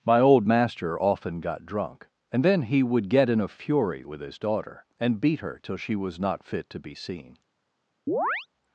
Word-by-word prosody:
My 115 0 +5
old 130 -3 +7
master 115 -8 +1
often 95 -3 0
got - - -6
drunk, - - -7 0.2
and 120 +2 +1
then 185 -2 +4
he 135 +4 +2
would 120 -6 +1
get 135 -1 +5
in 115 -2 +3
a 100 - -1
fury 145 - -2
with 75 +1 -13
his 70 -1 -12
daughter, 105 -3 -4
and 120 -3 0
beat 150 0 +2
her - - -9
till 95 - -7
she 110 +5 -4
was 95 -4 -6
not - - -2
fit - - -8
to - - -10
be 70 - -15
seen. 70 -10 -11
110 Hz, 190 wpm, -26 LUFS, 90-125 Hz, 0.2 s, old